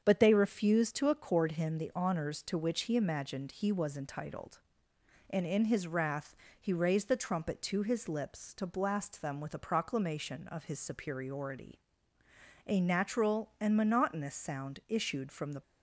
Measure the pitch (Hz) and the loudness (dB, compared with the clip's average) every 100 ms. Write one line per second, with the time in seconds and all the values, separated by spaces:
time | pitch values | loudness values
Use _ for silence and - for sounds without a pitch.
0 | - 202 220 208 202 - 208 220 226 - | 6 8 8 8 4 2 4 6 4 2
1 | 285 294 - 170 160 156 160 160 156 180 | 2 0 2 2 2 0 -2 -2 -4 -2
2 | 147 175 147 151 - 170 165 165 - 240 | 0 0 -2 -6 -4 -2 0 -2 0 0
3 | 190 151 139 135 139 - 208 190 151 143 | 2 -2 -4 -6 -8 -4 -2 0 -2 -4
4 | 139 - 147 - - - _ _ _ _ | -8 -8 -8 -10 -12 -18 _ _ _ _
5 | _ _ - 190 170 202 220 226 175 170 | _ _ -6 -4 0 2 4 2 2 0
6 | 156 147 - - - - - 175 175 196 | 0 -2 -8 -20 -20 -8 -2 2 4 2
7 | 202 254 - 170 165 - - 196 208 240 | 2 -2 0 -4 -4 -6 -4 -2 0 -2
8 | - 151 135 - - - 185 185 196 202 | -2 -6 -6 -12 -18 -10 -8 -2 -2 -2
9 | - - 151 143 151 160 - 165 - 233 | -6 -8 -6 -6 -8 -10 -2 -2 0 -2
10 | 175 151 - 131 - 165 - 143 - 139 | 0 -4 -6 -10 -10 -10 -8 -8 -8 -8
11 | - 131 131 139 139 131 107 - _ _ | -6 -6 -6 -6 -6 -8 -14 -20 _ _
12 | _ _ _ - - - - 196 180 175 | _ _ _ -20 -20 -18 0 2 4 2
13 | 196 - 214 214 220 _ 208 214 214 233 | 0 0 2 0 -4 _ 2 4 4 4
14 | 294 165 139 - - 139 135 139 _ 220 | 2 -2 -8 -8 -8 -6 -8 -10 _ -4
15 | - 139 135 - 147 143 _ _ | -2 -4 -8 -8 -8 -8 _ _